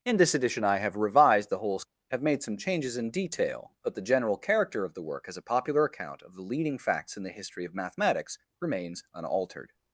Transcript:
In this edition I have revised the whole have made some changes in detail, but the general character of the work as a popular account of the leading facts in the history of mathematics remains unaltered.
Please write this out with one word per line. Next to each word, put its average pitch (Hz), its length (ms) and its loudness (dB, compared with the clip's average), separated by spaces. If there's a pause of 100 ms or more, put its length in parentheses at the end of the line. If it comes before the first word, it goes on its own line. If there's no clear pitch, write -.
In 240 140 2
this 180 160 6
edition 123 300 0
I 98 160 4
have 98 160 -2
revised 107 560 6
the 95 80 0
whole 101 200 -2 (300)
have 127 120 -2
made 131 200 0
some 107 140 -4
changes 139 400 -2
in 113 140 -2
detail, 82 760 -4
but 117 120 -2
the 104 60 -6
general 113 360 2
character 196 480 0
of 82 80 -8
the 90 80 -10
work 73 260 -8
as 90 80 -12
a 90 60 -12
popular 139 420 0
account 76 380 -6
of 90 140 -20
the 95 60 -12
leading 139 360 -4
facts 82 400 -2
in 98 60 -8
the 92 60 -6
history 92 360 -10
of 82 80 -10
mathematics 95 640 -2 (240)
remains 90 420 -6 (100)
unaltered. 87 600 -4 (200)